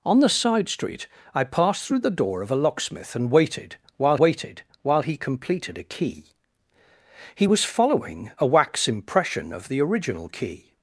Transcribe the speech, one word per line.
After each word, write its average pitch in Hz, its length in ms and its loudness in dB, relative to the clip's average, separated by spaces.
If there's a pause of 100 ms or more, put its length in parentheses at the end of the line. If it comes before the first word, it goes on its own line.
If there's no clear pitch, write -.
On 220 160 6
the 277 100 6
side 226 380 0
street - 400 -8 (280)
I 135 80 2
passed 175 440 0
through 269 120 0
the 247 100 0
door 98 320 -2
of 101 80 -8
a 131 60 0
locksmith - 600 -2
and 123 140 0
waited - 460 2 (220)
while 143 200 2
waited 160 440 0 (220)
while 147 200 2
he 147 160 -4
completed 139 600 -6
a 113 60 -12
key. - 420 -6 (1080)
He 202 120 2
was 208 180 4
following 110 760 0
a 147 80 2
wax 143 400 2
impression 107 680 -2
of 92 160 -12
the 135 120 -4
original 143 480 -2
key. - 440 -10 (100)